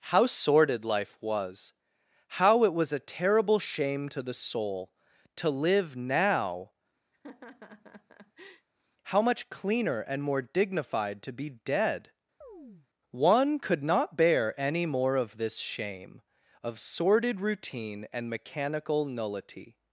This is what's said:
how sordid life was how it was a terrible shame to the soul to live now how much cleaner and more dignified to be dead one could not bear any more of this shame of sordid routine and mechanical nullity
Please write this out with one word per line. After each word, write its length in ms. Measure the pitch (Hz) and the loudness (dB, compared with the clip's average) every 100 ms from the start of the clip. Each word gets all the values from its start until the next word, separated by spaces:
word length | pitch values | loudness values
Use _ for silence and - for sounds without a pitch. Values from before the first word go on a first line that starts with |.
how 200 | - 185 | 4 4
sordid 580 | 247 - - 147 151 120 | 4 2 6 6 6 2
life 340 | 113 104 101 _ | 0 0 -2 _
was 520 | 110 107 92 95 - _ _ _ _ _ _ | -2 -2 -2 -8 -16 _ _ _ _ _ _
how 360 | - 190 233 | 2 4 6
it 100 | 214 | 4
was 180 | 165 160 | 4 0
a 80 | 143 | -2
terrible 600 | - - 180 220 202 214 | -6 -2 2 2 4 2
shame 500 | - - 139 139 143 | 0 -2 -2 -2 -6
to 120 | 147 | -8
the 120 | 127 | -8
soul 600 | 123 - 120 107 95 92 _ _ _ _ - | -6 -4 -4 -2 -4 -8 _ _ _ _ -4
to 120 | 165 | -2
live 460 | 135 160 196 170 | 0 2 2 0
now 760 | 127 127 143 196 156 98 87 95 _ _ _ _ _ 294 - 240 - 208 214 214 208 _ - 196 - 392 370 _ _ _ _ | -8 -2 2 2 2 -2 -6 -10 _ _ _ _ _ -20 -18 -20 -20 -20 -20 -20 -20 _ -20 -20 -20 -20 -20 _ _ _ _
how 180 | - 190 | 0 2
much 260 | 233 240 - | 2 0 -6
cleaner 520 | - 190 240 202 117 | -6 0 0 0 -2
and 200 | - 139 | -4 -4
more 200 | 143 139 | 0 -2
dignified 800 | 123 175 202 185 - 120 104 101 | 0 0 0 -2 -2 -2 -2 -6
to 100 | - | -10
be 180 | 123 147 | -10 -10
dead 600 | 120 - 147 208 92 - _ _ _ 539 381 262 180 139 _ _ | -10 -4 0 0 -4 -10 _ _ _ -20 -18 -18 -20 _ _ _
one 480 | 123 151 226 277 294 | 2 6 6 4 0
could 240 | - 160 | 0 0
not 340 | 143 190 294 147 | 2 0 0 4
bear 420 | 165 147 110 - | 4 4 0 -2
any 260 | 139 165 | -2 -2
more 300 | 170 131 131 | -2 0 0
of 220 | 135 113 110 | 0 -2 -4
this 200 | 113 - | -4 -4
shame 640 | - - 107 92 98 107 _ _ _ _ | -8 -6 -6 -8 -14 -20 _ _ _ _
of 160 | 117 113 | -10 -8
sordid 600 | - - 175 220 240 202 | -10 0 4 4 2 -2
routine 680 | 208 208 - 127 110 104 107 | -4 -4 -6 -8 -8 -8 -8
and 180 | 120 117 | -8 -6
mechanical 760 | 113 - 151 143 151 - 151 | -8 -8 -6 -4 -4 -2 -2
nullity 720 | 147 120 110 101 - - 110 _ _ | -2 -4 -4 -6 -8 -16 -16 _ _